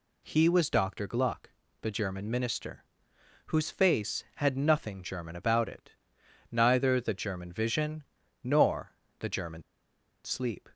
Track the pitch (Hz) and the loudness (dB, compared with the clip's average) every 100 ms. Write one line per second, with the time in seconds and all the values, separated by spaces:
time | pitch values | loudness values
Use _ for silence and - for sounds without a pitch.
0 | _ _ - 151 165 180 160 117 95 - | _ _ -2 2 4 4 2 0 0 -4
1 | 101 123 127 - - _ _ _ 110 104 | -4 0 -2 -2 -14 _ _ _ -6 -2
2 | 98 95 104 123 123 - - - _ _ | -4 -4 -4 -2 -2 -6 -8 -12 _ _
3 | _ _ _ _ - 160 - - 190 127 | _ _ _ _ -2 -2 -2 2 2 2
4 | 104 - - - 143 131 147 151 110 95 | -2 -8 -12 -2 -2 2 2 2 0 -8
5 | 90 92 82 85 113 117 107 - - _ | -8 -8 -8 -4 2 2 0 -6 -20 _
6 | _ _ _ _ _ 117 117 127 131 127 | _ _ _ _ _ 2 4 4 4 2
7 | 117 98 104 90 87 87 113 156 151 156 | 0 -4 -4 -6 -6 -2 0 0 -2 -6
8 | - _ _ _ 120 147 135 76 - _ | -14 _ _ _ 0 4 4 2 -8 _
9 | _ _ 110 101 85 82 - _ _ _ | _ _ -6 -4 -6 -10 -14 _ _ _
10 | _ _ - - 127 101 - | _ _ -10 -4 -4 -6 -12